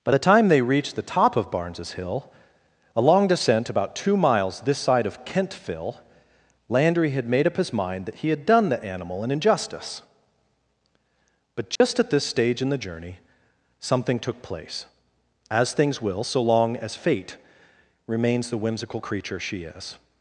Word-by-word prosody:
By - - 0
the 140 - +5
time 205 +7 +7
they 150 -7 +6
reached 135 +3 0
the - - -3
top - - +2
of - - -1
Barnes's 85 -1 -7
Hill, 90 -1 -7 0.6
a - - +2
long 200 +2 +6
descent 130 -10 +2
about - - -2
two 200 0 +1
miles 105 - +2
this 140 +3 0
side 125 -3 +2
of 125 +6 -8
Kentville, 185 - -5 0.7
Landry 160 +6 +3
had 135 -3 -3
made 125 +7 +3
up 175 - -2
his 185 -2 -1
mind 95 0 -4
that - - -11
he 155 - -3
had 150 -1 -2
done 225 -3 +5
the - - -1
animal 95 -1 -8
an 120 - -3
injustice. 155 +10 -1 1.5
But - - -7
just 245 0 +2
at 240 - +2
this 145 -1 +2
stage 120 -3 0
in 130 - 0
the 140 - 0
journey 90 -5 -12 0.6
something 125 -1 0
took - - -7
place, - - -10 0.6
as 120 +3 +1
things 145 -5 +1
will 100 -2 -3
so 130 - -1
long 115 0 +3
as 115 -1 -8
Fate 95 -5 -2 0.7
remains 120 +1 0
the 120 - -3
whimsical 115 +1 -5
creature 95 -3 -7
she 95 0 -6
is. 80 - -13
120 Hz, 170 wpm, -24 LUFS, 105-150 Hz, 1.5 s, time